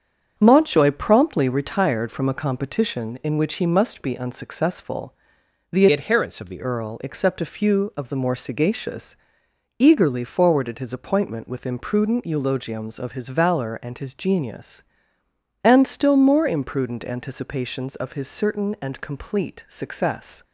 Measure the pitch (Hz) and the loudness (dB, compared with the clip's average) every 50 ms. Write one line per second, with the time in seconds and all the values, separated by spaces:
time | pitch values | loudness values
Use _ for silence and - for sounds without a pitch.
0 | _ _ _ _ _ _ _ _ 208 226 254 302 311 - - 160 143 143 143 - | _ _ _ _ _ _ _ _ 6 8 8 8 6 4 2 4 4 4 2 -2
1 | - - 208 240 302 320 - 175 135 127 123 143 139 - - 196 190 165 123 110 | 2 4 4 4 4 2 2 0 0 0 0 -2 -4 -4 -2 0 0 0 0 0
2 | 117 113 - - 135 135 131 - - 143 127 - 139 135 - - 226 - - 123 | -2 -4 -4 -2 -2 -2 -2 -2 -4 -4 -2 -4 -6 -4 -2 -2 -2 -2 -2 -6
3 | 113 110 120 - - 151 151 151 156 151 - - 185 170 170 185 226 - - - | -6 -6 -8 -6 -4 -2 0 0 0 -2 -2 -2 0 2 4 2 2 0 -4 -8
4 | - 135 120 - 127 123 120 - 123 - - - 156 175 - - - - - - | -6 -6 -6 -4 -6 -8 -8 -10 -14 -12 -4 -2 -2 -2 -2 -6 -10 -8 -8 -8
5 | - - _ _ _ _ _ _ _ _ _ _ _ _ - 185 196 190 - 139 | -8 -12 _ _ _ _ _ _ _ _ _ _ _ _ 2 6 6 6 6 4
6 | - - 220 233 151 87 - - 104 87 92 - - 127 123 117 113 107 113 - | 0 0 2 2 2 -2 -6 -10 -10 -10 -10 -6 -4 -4 -4 -4 -6 -6 -8 -10
7 | - 139 - - - 185 - - 170 - - - 208 208 202 196 196 208 _ - | -10 -10 -6 0 0 0 0 0 -8 -8 -4 -2 2 2 2 2 0 -2 _ -8
8 | 135 - 143 131 131 127 127 - - - 120 104 151 180 226 - - - - - | -6 -4 -4 -2 0 0 -2 -2 -4 -8 -2 0 0 0 0 -2 -6 -8 -8 -8
9 | - - - _ _ _ _ _ _ _ _ _ _ _ _ _ 247 302 320 269 | -12 -14 -18 _ _ _ _ _ _ _ _ _ _ _ _ _ 6 6 8 8
10 | 190 143 123 123 120 - - - 180 175 160 143 123 117 117 - 135 113 123 - | 4 2 2 -2 -6 -4 0 2 4 4 4 2 0 -2 -6 -8 -8 -8 -8 -10
11 | - - - 196 190 - 110 113 - - 123 123 - 127 123 123 - - - 208 | -4 -2 0 0 0 -2 -6 -10 -8 -8 -10 -6 -4 -6 -6 -4 -4 -2 0 0
12 | 214 214 233 240 - 170 156 151 131 135 135 127 - - 113 110 110 110 - - | 2 2 0 -2 -2 -2 -2 0 0 0 -2 -2 -4 -6 -6 -6 -6 -8 -8 -8
13 | 127 123 - 135 117 127 131 156 165 180 180 147 120 110 113 - - 120 123 - | -10 -8 -8 -8 -8 -4 0 2 2 2 2 0 -2 -4 -6 -8 -8 -10 -8 -8
14 | 143 131 - - - 190 196 180 139 113 - - - - - - _ _ _ _ | -10 -10 -10 -4 -2 0 0 0 0 -4 -8 -12 -16 -18 -20 -20 _ _ _ _
15 | _ _ _ _ _ _ _ _ _ _ _ _ - 220 247 269 269 - - - | _ _ _ _ _ _ _ _ _ _ _ _ 6 6 8 8 6 4 0 2
16 | - 285 285 269 269 269 277 302 320 294 - 147 131 - - 139 131 117 120 113 | 2 4 6 6 6 6 6 4 2 0 -2 -2 -4 -4 -2 -2 -2 -2 -4 -6
17 | - - 123 123 - 139 - - 135 - - 135 127 - - - 127 131 - - | -6 -6 -6 -6 -6 -8 -8 -8 -8 -6 -4 -6 -4 -4 -6 -6 -8 -8 -6 -8
18 | 131 127 - 147 139 - - - 208 208 - 208 202 202 208 _ - 135 135 - | -8 -8 -6 -8 -8 -6 -4 -2 -2 -2 -2 -2 -4 -4 -4 _ -6 -8 -8 -8
19 | - - 143 135 - - - 202 170 - _ - - _ - - 180 - - - | -8 -10 -10 -10 -8 -4 -2 -2 -2 -2 _ -16 -18 _ -8 -8 -8 -8 -4 -2
20 | 190 156 104 - - - - - _ _ | -2 -2 -2 -4 -10 -14 -14 -14 _ _